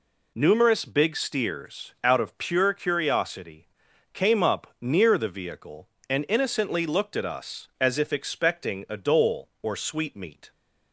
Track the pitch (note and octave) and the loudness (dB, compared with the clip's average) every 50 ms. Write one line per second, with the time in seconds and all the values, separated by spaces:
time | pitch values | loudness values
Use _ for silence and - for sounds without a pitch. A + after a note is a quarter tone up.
0 | _ _ _ _ _ _ _ A2+ C3+ E3 G#3 A#3 A#3 A#3 A3 - - B2 F#2+ C#3+ | _ _ _ _ _ _ _ 2 4 4 6 6 6 4 4 2 -2 -2 2 2
1 | D#3 E3 D#3 - - - - C#3 A#2+ G2 D#2+ D2 C#2 - - - - - _ _ | 2 2 2 -6 -8 -4 -2 -2 -2 -2 -4 -6 -10 -14 -16 -18 -18 -18 _ _
2 | - B2 C3 B2 A2 - _ _ - - E3+ F3 F#3+ G3+ F#3+ - - F#3+ F3 E3+ | 2 2 4 4 2 -4 _ _ -8 -2 0 0 0 0 -2 -2 -4 -2 -2 0
3 | D#3+ D3 C3 A2 F#2+ - - G2+ F2 D#2+ D#2 D#2 _ _ _ _ _ _ _ _ | 0 0 0 0 0 -2 -8 -14 -14 -14 -18 -20 _ _ _ _ _ _ _ _
4 | _ _ _ - F#3+ G#3 A3+ G#3 F3+ C#3+ G#2 F#2 - - _ _ A#2+ B2 C#3 F3+ | _ _ _ -2 2 2 2 4 4 2 2 0 -4 -20 _ _ -4 -2 2 4
5 | A3 A#3 G#3+ D3+ A2+ G2+ F2 G2 F2 E2+ D#2+ - - - D2+ D2+ - _ _ _ | 4 4 4 2 0 -4 -6 -8 -8 -8 -10 -10 -14 -16 -16 -16 -18 _ _ _
6 | _ - C3 C#3 D3+ - G3+ B3 C4+ B3 - - G#3 - E3 E3+ E3+ D#3 D3+ F#3 | _ -2 -2 -2 0 0 0 0 0 -2 -2 -4 -2 -2 -2 -4 -2 0 0 -2
7 | G3+ _ - A#2 G2 F2 D#2 C2+ - - - - - _ _ _ C3 B2+ B2 D3 | -2 _ -4 -4 -4 -4 -6 -8 -10 -12 -14 -16 -16 _ _ _ 0 2 2 2
8 | D3 - D3+ C#3 - - - _ E3 E3 E3+ _ - A#2 G2 F#2+ G2+ - G#2+ G2 | 0 0 -2 -4 -4 -8 -6 _ 0 0 0 _ -6 -6 -6 -6 -8 -8 -10 -4
9 | F#2 C#3+ D3+ D#3+ C3+ G#2+ F2 C#2+ C2+ _ _ _ - A2 G#2 - - - - D#3 | 0 2 4 4 4 4 2 -2 -8 _ _ _ -6 -4 -4 -4 -6 -6 -6 -6
10 | D#3+ D3 _ G2 F#2+ D#2+ D2+ _ - - _ _ _ _ _ _ _ _ | -6 -6 _ -10 -12 -12 -12 _ -20 -20 _ _ _ _ _ _ _ _